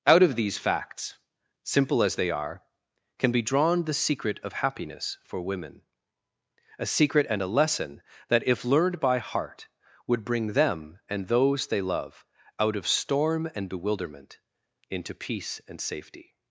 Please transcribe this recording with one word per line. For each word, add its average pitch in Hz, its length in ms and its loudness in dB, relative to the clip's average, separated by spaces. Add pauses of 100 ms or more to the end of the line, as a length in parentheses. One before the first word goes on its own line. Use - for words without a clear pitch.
Out 170 160 10
of 147 120 4
these 104 220 0
facts, - 600 -4 (440)
simple 135 400 2
as 98 120 2
they 90 160 0
are, 76 320 -6 (560)
can 123 120 2
be 120 100 2
drawn 156 420 0
the 156 100 -4
secret - 500 -4
of 101 100 -8
happiness 80 720 -6
for 95 180 -8
women 90 420 -8 (960)
a 113 60 -2
secret 147 420 2
and 98 140 0
a 92 40 -2
lesson 92 540 -2 (260)
that, 117 200 2
if 123 180 0
learned 160 340 2
by 127 200 2
heart, - 480 -6 (400)
would 113 180 2
bring 113 280 -2
them 92 440 0 (100)
and 98 200 -4
those 131 400 2
they 107 120 0
love 85 460 -4 (340)
out 107 160 2
of 101 120 -4
storm 160 680 0
and 98 160 -4
bewilderment 87 720 -4 (500)
into 92 240 -6
peace - 540 -8
and 85 120 -12
safety. - 540 -10 (180)